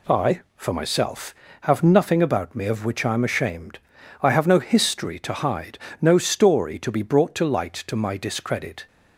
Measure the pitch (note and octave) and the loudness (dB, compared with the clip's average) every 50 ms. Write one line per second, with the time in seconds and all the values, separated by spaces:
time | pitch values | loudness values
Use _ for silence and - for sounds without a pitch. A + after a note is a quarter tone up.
0 | _ - C#3+ G#2 F#2 A#2+ E3+ - _ _ _ _ - - F#2+ D#2 D2 - - - | _ 0 0 2 2 0 0 0 _ _ _ _ -6 -4 -4 -4 -4 -4 -2 -2
1 | B2 - - - - - - _ - - - _ - - C#3 - E3 E3 F3+ G3+ | -2 -4 -6 -12 -16 -16 -18 _ -20 -20 -20 _ 0 0 2 4 6 6 6 6
2 | E3+ - E3+ E3+ F3 C#3+ B2+ G2+ F2+ - - - G2 G2+ A2+ G#2 G#2 A#2 A#2 - | 4 4 2 2 2 2 0 -2 -2 -6 -8 -4 -2 -2 -2 -2 -4 -6 -4 -2
3 | - A#2+ A2 A#2+ B2 A#2 - - C#3 G#2 E2+ E2+ E2+ F2+ - - _ _ _ - | -2 -2 0 0 -2 -2 -2 -2 -2 -4 -4 -8 -12 -16 -18 -20 _ _ _ -20
4 | - - - - - C3+ - D#3+ D3+ F3 F#3 F3 - - - A3 - - - - | -20 -20 -8 0 0 2 2 2 4 4 4 4 4 2 2 2 2 0 -4 -6
5 | - F#2 E2 F2 - - G2+ - - C#3+ G#2+ E2 D#2+ - - - - - - _ | -8 -8 -8 -8 -8 -8 -6 -4 -2 -4 -4 -4 -8 -12 -18 -18 -18 -20 -8 _
6 | - D#3+ F3 F3+ - - - - G#3+ G3 E3 A#2 E2+ D2+ D#2 E2 - B2+ G#2+ A2 | 4 4 4 4 2 -2 2 4 4 4 4 2 -2 -4 -8 -8 -8 -4 -4 -4
7 | G2 - C#3+ C#3+ D#3+ - - - E3+ D3+ B2+ F2 F2 F2+ - - - - - A2 | -4 2 2 2 2 2 -2 -4 -2 -2 0 -2 -4 -6 -10 -14 -10 -6 -4 -4
8 | G#2+ G2 G2 F#2+ - G#2+ - - _ - A#2+ F#2+ - F2 E2 - - _ _ _ | -4 -4 -4 -6 -6 -8 -8 -8 _ -4 -6 -4 -6 -12 -14 -16 -20 _ _ _
9 | _ _ _ | _ _ _